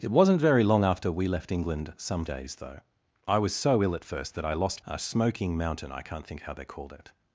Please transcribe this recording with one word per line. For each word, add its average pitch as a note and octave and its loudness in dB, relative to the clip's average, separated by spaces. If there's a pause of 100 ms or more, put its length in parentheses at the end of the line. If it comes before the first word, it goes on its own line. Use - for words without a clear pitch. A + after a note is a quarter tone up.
"It A#2+ -4
wasn't F3+ 6
very C#3 6
long G#2 6
after F#2 2
we F2+ -2
left F2+ -4
England E2 -2
some E2+ -4
days, C2+ -8
though. C2+ -14 (480)
I G2+ 4
was G2+ 0
so C3 2
ill F#2+ 2
at E2 -8
first C#2 -8
that - -4
I D#2 -2
lost. F2+ -2
A D2 -8
smoking A2 -2
mountain D#2+ -4
I C2+ -10
can't D#2 -10
think - -12
how D2+ -10
they C#2 -12
called C#2+ -14
it." - -20 (240)